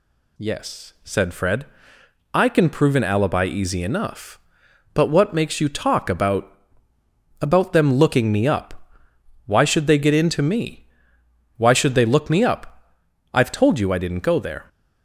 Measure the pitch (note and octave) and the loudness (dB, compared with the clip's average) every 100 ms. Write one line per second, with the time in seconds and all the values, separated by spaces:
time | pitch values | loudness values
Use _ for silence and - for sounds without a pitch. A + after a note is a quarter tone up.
0 | _ _ _ _ G#2+ - - - - _ | _ _ _ _ -8 -8 -10 -16 -20 _
1 | - - F2+ - F2+ B2 C#3+ _ - - | -6 -4 -4 -2 -4 -4 -6 _ -20 -20
2 | _ _ _ - A#3+ B3 E3 - C#3+ C#3 | _ _ _ 0 2 2 0 2 0 2
3 | F#2+ G2+ G2 F#2 F#2 G2 F#2 F2+ F2 E3+ | 0 0 0 0 -2 -2 -4 -4 -4 -4
4 | A3 - - - _ _ _ _ _ - | -6 -10 -20 -20 _ _ _ _ _ 0
5 | C#3 D#3+ G3+ D#3+ D#3 - D3 - C4+ C4 | 2 2 2 0 -4 -2 -4 -2 -2 -2
6 | - F2+ G2+ G2 - _ _ _ _ _ | -2 -2 0 -2 -6 _ _ _ _ _
7 | _ _ _ _ D3 F3+ F#3 E3 D3 B2+ | _ _ _ _ 0 2 2 2 2 4
8 | D#3 C3+ A2 G#2 B2 A2+ - - - - | 2 2 0 0 0 -2 -6 -18 -20 -20
9 | _ _ - - - G#2 D3 E3 D3 D3+ | _ _ -20 -20 0 2 2 0 2 2
10 | D3 D3+ E3 D3+ C#3+ A3+ C3+ - _ _ | 4 2 0 -2 -2 -2 -6 -12 _ _
11 | _ _ _ _ _ - A2+ B2+ D3 B2+ | _ _ _ _ _ 0 2 4 2 2
12 | A2+ D3 - E3 A#3+ - - - _ _ | 2 2 2 0 0 -2 -10 -20 _ _
13 | _ _ _ B2 B2+ - C#4 D3+ G2 F#2 | _ _ _ -2 -2 2 2 2 -2 -2
14 | F2+ F2+ E3+ E3 F2+ C#2 - _ _ _ | -4 -4 -2 -2 -4 -12 -16 _ _ _